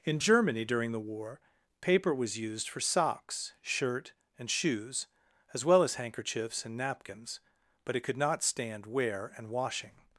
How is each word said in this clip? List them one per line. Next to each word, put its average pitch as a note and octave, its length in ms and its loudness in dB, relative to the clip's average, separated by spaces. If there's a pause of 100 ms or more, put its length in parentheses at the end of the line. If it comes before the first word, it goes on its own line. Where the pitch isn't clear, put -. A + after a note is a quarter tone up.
In D#3 160 2
Germany F3 460 6
during A#2 280 2
the A2+ 80 -2
war G#2+ 400 -8 (400)
paper F3+ 340 4
was A2+ 240 0
used A2 300 -4
for - 120 -8
socks, - 800 0
shirt - 500 -2 (260)
and A#2 120 -10
shoes B2 560 0 (460)
as A#2+ 120 -4
well F3+ 180 8
as C#3 140 2
handkerchiefs A2+ 680 -6
and A2+ 120 -8
napkins A#2 640 -8 (440)
but B2 120 -2
it B2 80 -2
could B2+ 140 -2
not D3 260 0
stand A2 420 -4
wear A2 500 0
and A2+ 120 -12
washing. A#2 440 -4 (260)